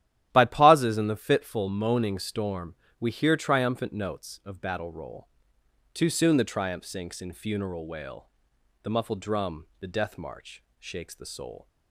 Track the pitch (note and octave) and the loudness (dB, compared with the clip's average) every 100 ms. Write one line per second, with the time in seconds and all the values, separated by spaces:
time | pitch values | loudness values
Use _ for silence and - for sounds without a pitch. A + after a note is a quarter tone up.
0 | _ _ _ B2+ A#2+ - D3 D#3+ A#2+ G#2+ | _ _ _ 4 4 8 10 10 6 0
1 | G#2+ G#2+ - - - A2+ G2 G2+ A2 A#2+ | -2 -4 2 2 2 -4 -2 -2 0 2
2 | G#2+ F#2+ - - G#2 F#2+ E2+ - _ _ | 0 -2 -6 -4 -4 -4 -8 -16 _ _
3 | A#2 - D3 D#3 - C3+ B2+ B2+ B2 G#2 | -4 2 2 2 4 2 2 -2 -6 -4
4 | F#2+ D2 - - G2+ F#2+ F#2+ F2+ E2+ D#2+ | -6 -6 -14 -16 -16 -10 -6 -6 -8 -10
5 | C2+ G#1+ _ _ _ _ _ _ _ - | -12 -14 _ _ _ _ _ _ _ -2
6 | E3 - E3 D3 A2 A2 F#2+ F2+ - F#2+ | 0 4 4 4 2 -2 -4 -6 -8 -10
7 | F2 - F#2 E2+ G#2+ G#2 G2 F2 D#2+ D#2+ | -10 -10 -12 -8 -4 -4 -4 -6 -8 -10
8 | C#2 A#1 _ _ _ _ _ _ G#2+ A2+ | -10 -14 _ _ _ _ _ _ -2 -2
9 | - G2+ G#2 G#2+ F#2+ D#2 - _ F#2 G#2+ | -2 -6 -2 -2 -2 -6 -14 _ -6 -2
10 | G#2+ - D2 A1+ - - _ _ - F2 | -2 -4 -12 -12 -18 -20 _ _ -12 -10
11 | E2 - - - B1+ G1+ - _ _ | -10 -14 -14 -12 -12 -14 -20 _ _